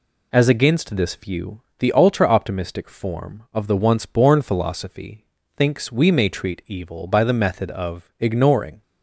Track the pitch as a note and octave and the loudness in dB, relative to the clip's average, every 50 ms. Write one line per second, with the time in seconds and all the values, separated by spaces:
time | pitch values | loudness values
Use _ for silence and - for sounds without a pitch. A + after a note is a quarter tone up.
0 | _ _ _ _ _ _ - B2 A#2+ B2 B2 A2 C3 D3 E3 E3 - - G#2+ F#2+ | _ _ _ _ _ _ 2 4 4 4 4 4 4 2 2 0 -4 -6 -4 -4
1 | F2+ F2 - _ - F#2+ F#2 E2+ F2+ F#2+ G#2 A2+ _ _ _ _ B2 B2 - C3+ | -2 -4 -4 _ -10 -8 -8 -6 -6 -10 -14 -16 _ _ _ _ -4 0 4 4
2 | E3+ G3 - - F#3 - A2+ - - - G2 F#2 F2+ - _ G2+ - - - - | 4 4 4 2 2 2 2 2 0 -2 -6 -6 -6 -6 _ -12 -12 -12 -16 -10
3 | - F#2+ E2+ - F2 F#2+ G2+ A2 A2 _ - A2 G#2 G2+ G#2 G2 G#2 A2+ A2+ G#2+ | -8 -8 -8 -8 -10 -14 -16 -18 -20 _ -6 -6 -2 -2 0 2 4 2 2 2
4 | - - _ A2+ B2 C#3 D3+ D3+ C3 - G2+ F2+ E2+ E2+ - - - G2+ _ F#2+ | -2 -4 _ 4 6 6 6 4 2 -2 -4 -2 -2 -6 -8 -8 -12 -14 _ -14
5 | F#2+ G2+ G#2 A2 _ _ _ _ _ _ _ - C#3+ D3 C#3+ - - - A#2+ A2+ | -16 -16 -16 -20 _ _ _ _ _ _ _ -2 -2 -2 -2 -6 -12 -8 -2 2
6 | D3+ F#3+ F3+ C#3 A2 F#2+ - - - F#2+ F2 - _ - G#2+ F2+ F2+ - E2+ E2+ | 2 4 4 2 0 0 -2 -4 -6 -6 -6 -8 _ -12 -10 -10 -10 -12 -12 -12
7 | F2+ F2+ G#2 G#2 A2+ A#2 B2 A#2 G#2+ F#2+ - - G2 E2 - F#2 F2+ F2 E2+ F2 | -4 0 2 2 2 2 2 0 0 0 -2 -4 -8 -8 -6 -8 -8 -8 -8 -10
8 | _ _ _ _ A#2+ A#2 A2 A#2+ C3 C#3+ C#3+ A2 - D#2 - A2 _ _ _ _ | _ _ _ _ -4 -2 0 2 4 4 4 2 -2 -6 -14 -20 _ _ _ _